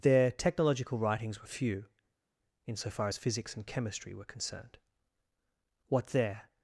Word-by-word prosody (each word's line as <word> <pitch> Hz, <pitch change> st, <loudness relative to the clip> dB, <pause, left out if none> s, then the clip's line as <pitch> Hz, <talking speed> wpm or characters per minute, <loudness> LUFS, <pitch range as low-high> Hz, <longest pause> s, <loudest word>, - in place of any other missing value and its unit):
Their 130 Hz, -3 st, +8 dB
technological 145 Hz, -6 st, +2 dB
writings 110 Hz, 0 st, 0 dB
were -, -, -17 dB
few, 110 Hz, -4 st, -2 dB, 0.8 s
insofar 105 Hz, -2 st, -2 dB
as 100 Hz, -, 0 dB
physics 120 Hz, -2 st, -2 dB
and 110 Hz, -2 st, -9 dB
chemistry 115 Hz, -6 st, -4 dB
were -, -, -13 dB
concerned. -, -, -7 dB, 1.1 s
What 130 Hz, -2 st, +2 dB
there 110 Hz, -5 st, +1 dB
115 Hz, 125 wpm, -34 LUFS, 110-130 Hz, 1.1 s, Their